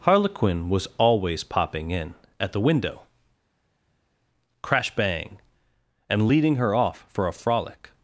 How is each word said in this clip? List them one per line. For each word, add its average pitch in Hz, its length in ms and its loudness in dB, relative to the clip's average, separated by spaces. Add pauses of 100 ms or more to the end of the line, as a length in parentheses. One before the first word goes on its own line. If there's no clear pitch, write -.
Harlequin 175 600 2
was 92 200 0 (100)
always 98 460 2
popping 80 480 -4
in 82 240 -6 (240)
at 98 140 -4
the 101 60 -2
window. 107 440 -2 (1600)
Crash - 320 -2
bang! 95 460 -4 (680)
and 107 180 2
leading 151 300 4
her 120 180 0
off 110 360 0
for 95 180 -2
a 85 60 -2
frolic. - 580 -4 (120)